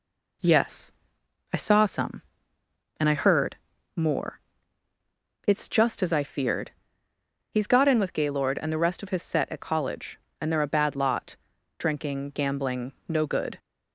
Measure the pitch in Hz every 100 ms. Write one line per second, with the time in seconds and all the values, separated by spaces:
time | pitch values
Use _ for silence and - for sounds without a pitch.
0 | _ _ _ _ 170 151 - - - _
1 | _ _ _ _ _ - - 208 214 -
2 | - - _ _ _ _ _ _ _ _
3 | 151 147 202 160 135 - _ _ _ -
4 | 160 147 - - _ _ _ _ _ _
5 | _ _ _ _ - 196 - - 233 -
6 | 170 156 143 - 127 92 - _ _ _
7 | _ _ _ _ _ 214 208 247 277 240
8 | 190 - 147 143 135 135 156 156 170 -
9 | 202 180 - 160 - - - 160 135 -
10 | - - _ _ 156 160 147 151 151 139
11 | 135 120 - - _ _ _ _ 160 151
12 | 147 139 143 143 139 139 135 127 123 _
13 | - 160 156 127 - - _ _ _